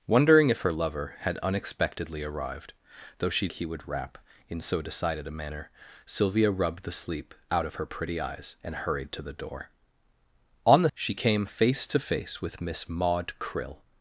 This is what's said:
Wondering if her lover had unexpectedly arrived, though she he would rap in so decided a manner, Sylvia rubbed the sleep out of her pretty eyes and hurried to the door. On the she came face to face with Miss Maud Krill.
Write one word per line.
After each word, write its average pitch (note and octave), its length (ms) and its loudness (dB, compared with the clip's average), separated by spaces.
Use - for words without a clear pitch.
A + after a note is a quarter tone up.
Wondering D3 420 8
if A2+ 120 0
her E2+ 120 0
lover D2+ 460 -4
had F2+ 200 -2
unexpectedly E2 840 -4
arrived, C2+ 500 -8
though F#2 100 0
she - 220 0
he E2+ 140 -6
would D#2+ 220 -8
rap C#2 300 -6
in E2+ 120 -6
so E2+ 220 0
decided D#2 460 -2
a D2+ 40 -8
manner, D2+ 380 -8
Sylvia G#2 440 4
rubbed F2 340 0
the F2 80 -4
sleep - 420 -2
out E2 160 2
of D2+ 100 -8
her D#2 100 -4
pretty E2 340 -4
eyes - 440 -6
and E2 120 -6
hurried C#2+ 360 -4
to D2 100 -8
the C#2 100 -8
door. - 380 -10
On C#3 160 10
the D#3+ 120 4
she - 200 -4
came G#2 320 2
face B2 420 2
to A#2 120 2
face - 420 -2
with E2+ 200 -6
Miss E2+ 260 -2
Maud F2 520 0
Krill. - 420 -6